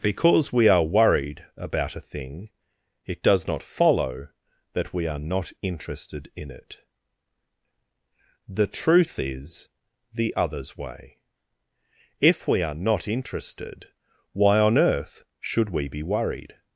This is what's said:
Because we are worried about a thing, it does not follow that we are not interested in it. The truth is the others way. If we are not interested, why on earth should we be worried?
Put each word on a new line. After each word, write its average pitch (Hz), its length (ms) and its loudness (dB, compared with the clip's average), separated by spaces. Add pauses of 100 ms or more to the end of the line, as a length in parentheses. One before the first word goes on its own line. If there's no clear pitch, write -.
Because 165 500 2
we 120 160 6
are 90 160 6
worried 80 600 2 (100)
about 78 400 -4
a 80 60 -10
thing, 76 480 -10 (560)
it 87 160 -8
does 101 260 4
not 76 140 -2
follow 71 680 0 (440)
that 87 200 -4
we 85 140 -2
are 73 120 -4
not 87 320 -2 (100)
interested 76 720 -8
in 76 140 -10
it. - 300 -16 (1700)
The 101 200 0
truth - 520 2
is 67 500 -6 (440)
the 117 220 -2
others 76 400 -4
way. 64 420 -12 (1000)
If 165 280 2
we 104 160 2
are 76 120 -2
not 98 320 0
interested, - 800 -6 (460)
why 101 260 4
on 107 180 4
earth 104 460 0 (160)
should 110 300 -2
we 76 180 -2
be 76 160 -6
worried? 87 520 -4 (200)